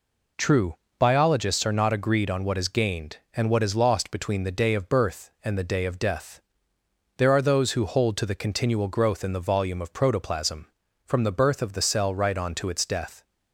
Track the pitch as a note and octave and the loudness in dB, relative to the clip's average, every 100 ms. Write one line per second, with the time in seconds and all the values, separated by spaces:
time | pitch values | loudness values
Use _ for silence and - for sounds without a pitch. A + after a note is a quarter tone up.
0 | _ _ _ - - C#3 F2+ - _ _ | _ _ _ -4 4 4 4 -6 _ _
1 | A#2+ C3+ D#3+ C#3 G2+ - A2 G#2+ G#2+ A2 | 2 4 4 2 0 0 0 2 2 0
2 | G2 A2 G2 F#2 G2 F#2+ F2+ A#2+ G#2+ E2+ | 0 0 2 -2 -2 -2 -2 -2 -2 -4
3 | D2+ - _ - A2 A2+ G#2+ G#2+ A#2+ A2 | -10 -16 _ -2 0 2 0 2 2 2
4 | - F#2+ - G2+ F#2 F2+ A2+ G#2+ F#2 C3 | -2 -6 -4 -2 -2 0 0 0 0 2
5 | G#2+ - - _ A2+ G2 F2+ F#2+ F#2 F2+ | 2 -2 -20 _ -4 -4 -2 -2 -2 -2
6 | G#2 D#2+ - - _ _ _ _ _ _ | -2 -2 -10 -20 _ _ _ _ _ _
7 | _ - B2+ C#3 C#3 C#3 B2+ B2 G#2+ C3+ | _ 0 4 4 4 2 2 0 0 2
8 | A#2+ G#2+ G#2+ G2+ A2 - B2 A2+ G2+ A#2 | 2 0 -4 -4 -4 -2 0 0 -2 2
9 | A2+ G2 G2 F#2+ F2 G2 F#2+ F2+ F2 - | 0 0 -4 -4 0 0 0 -4 -8 0
10 | C3+ G#2+ - D#2+ D#2 D#2 - _ _ _ | 0 0 -2 -4 -4 -6 -16 _ _ _
11 | _ C3 A2 F#2 C3+ C3+ G#2+ G2 - A2 | _ 0 0 2 2 2 -4 -2 0 0
12 | G2 F#2+ G2+ F#2+ F2+ E2+ G2 F2 - F#2 | 0 0 -2 0 -4 -4 -4 -4 -4 -4
13 | - - _ _ _ | -6 -16 _ _ _